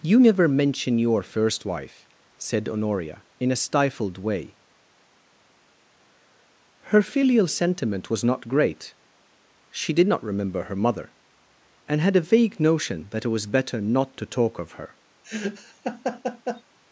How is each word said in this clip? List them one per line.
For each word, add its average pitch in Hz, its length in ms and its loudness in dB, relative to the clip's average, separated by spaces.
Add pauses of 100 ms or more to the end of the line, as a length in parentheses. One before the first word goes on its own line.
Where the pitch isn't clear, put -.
You 196 160 4
never 196 280 6
mention 139 500 2
your 117 240 2
first 110 420 -2
wife,' 78 440 -10 (320)
said 107 280 -4
Honoria, 104 540 -4 (180)
in 127 120 0
a 127 40 0
stifled 120 640 -2
way. 95 380 -4 (2250)
Her 208 180 4
filial 247 440 2
sentiment 147 640 -2
was 110 140 -2
not 120 240 -2
great; 127 460 -2 (760)
she - 220 -6
did 175 160 4
not 190 160 0
remember 98 400 -2
her 98 120 -8
mother, 98 360 -2 (720)
and 151 140 0
had 185 160 2
a 160 140 2
vague 226 320 2
notion 151 480 0
that 110 160 -6
it 117 60 0
was 107 140 -2
better 120 360 -2
not 127 340 0
to - 100 -8
talk - 320 -2
of 82 220 -12
her. - 160 -16 (2000)